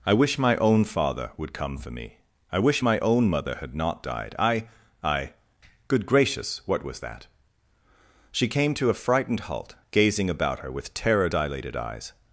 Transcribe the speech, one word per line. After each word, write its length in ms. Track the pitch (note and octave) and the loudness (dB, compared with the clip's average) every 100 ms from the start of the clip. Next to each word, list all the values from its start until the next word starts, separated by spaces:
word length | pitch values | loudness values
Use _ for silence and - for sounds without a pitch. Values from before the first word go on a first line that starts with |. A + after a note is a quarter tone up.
I 80 | - | 4
wish 240 | G#2+ C#3 - | 4 4 2
my 160 | B2+ - | 2 4
own 280 | A2 A2 | 6 6
father 460 | G#2 - D2 B1 A#1+ - | 4 0 0 -2 -8 -8
would 160 | D2+ | -8
come 240 | - D2 C2+ | -6 -6 -6
for 140 | C2 | -10
me. 260 | A#1+ A1+ _ _ _ _ | -10 -12 _ _ _ _
I 80 | F#2 | 2
wish 240 | B2+ C#3+ | 2 4
my 180 | B2 A2 | 2 2
own 300 | A2 A#2+ A2+ | 2 4 4
mother 280 | D2+ C#2 - | 2 -2 -8
had 140 | C2 | -8
not 280 | C#2+ E2 - | -4 -4 -4
died. 320 | - A#1 A1 - | -6 -8 -8 -2
I 260 | A2+ A#2 A2+ _ _ _ | 0 0 -6 _ _ _
I 280 | D#2+ C#2+ C#2 _ _ _ - _ _ | -2 -2 -4 _ _ _ -20 _ _
Good 160 | C3 | -2
gracious! 560 | F#2 C3+ C3 B2 - - - | 4 2 2 -2 -8 -10 -4
what 180 | F#2+ | -4
was 140 | C#2 B1+ | -4 -10
that?" 280 | A#1 A1+ - _ _ _ _ _ _ _ _ _ _ | -12 -14 -20 _ _ _ _ _ _ _ _ _ _
She 160 | - B2 | -4 0
came 280 | C#3+ D3 | 2 0
to 160 | D3 B2+ | 2 0
a 40 | |
frightened 460 | G#2 - B2+ B2 A2 | 0 0 0 0 -4
halt, 340 | - A#1+ - - _ | -4 -8 -10 -20 _
gazing 360 | G#2 G#2+ G#2+ F#2+ | 4 4 4 -2
about 300 | D2+ D2+ B1+ | 0 -2 -2
her 120 | C2 | -6
with 220 | C2+ - | -8 -8
terror 360 | - A2+ G#2+ F2 | -4 2 2 2
dilated 500 | E2+ D2 C2+ B1+ A#1+ | 0 -2 -4 -6 -8
eyes. 380 | A1+ A1 - _ _ | -8 -10 -14 _ _